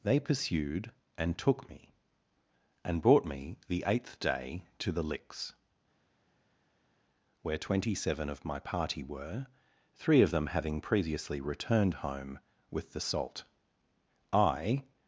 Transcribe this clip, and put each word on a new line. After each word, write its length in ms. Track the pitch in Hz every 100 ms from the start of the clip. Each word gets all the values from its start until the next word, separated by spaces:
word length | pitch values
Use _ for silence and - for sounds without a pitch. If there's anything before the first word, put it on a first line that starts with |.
They 160 | 101 139
pursued 720 | 135 135 - 80 73 80 107 _ _ -
and 200 | 85 85
took 320 | - 135 -
me, 240 | 71 - _ _ _ _ _ _ _ _ _
and 180 | - 82
brought 240 | 110 139
me 320 | 82 69 73 - -
the 160 | 87
eighth 340 | - 120 - -
day 460 | 78 65 65 90 - _
to 120 | -
the 120 | 82
Licks, 500 | 78 71 _ - - _ _ _ _ _ _ _ _ _ _ _ _ _ _ _ _ _ _ _
where 160 | - 78
twenty 360 | - 98 110
seven 360 | 98 92 73 73
of 140 | 71
my 140 | 80 71
party 460 | - 87 80 -
were, 420 | 69 69 73 104 135 _ _ _ _
three 280 | _ - 151
of 100 | 92
them 160 | 82 76
having 340 | 82 78 78
previously 600 | - 107 80 78 - 73
returned 540 | 69 73 - 113 98
home 440 | 82 71 69 69 69 _ _ _
with 220 | 82 -
the 80 | -
salt. 420 | - 80 64 - - _ _ _ _ _ _ _ _
I 520 | 101 92 69 90 135 - _